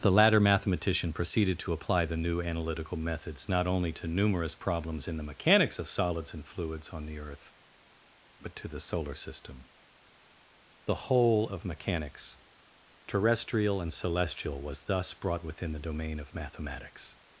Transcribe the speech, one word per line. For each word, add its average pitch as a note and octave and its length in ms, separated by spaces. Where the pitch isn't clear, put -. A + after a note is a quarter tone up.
The G2+ 100
latter G#2+ 280
mathematician G2 720
proceeded F#2 460
to - 140
apply E2+ 340
the E2 100
new E2+ 240
analytical E2 560
methods D#2+ 500
not F2+ 200
only F2+ 260
to - 140
numerous F2+ 480
problems E2 520
in E2 100
the D2+ 60
mechanics D#3 540
of E2+ 100
solids E2+ 460
and D#2 100
fluids D#2+ 460
on D#2 160
the D2+ 140
earth D2 340
but - 160
to - 120
the D2+ 120
solar D2 340
system: C#2 560
the G2 200
whole A#2 420
of F#2 180
mechanics E2 720
terrestrial G#2 720
and E2+ 140
celestial E2+ 680
was D2 260
thus F#2 280
brought E2+ 320
within D#2+ 260
the D2+ 140
domain D#2 340
of D2+ 140
mathematics. C#2+ 840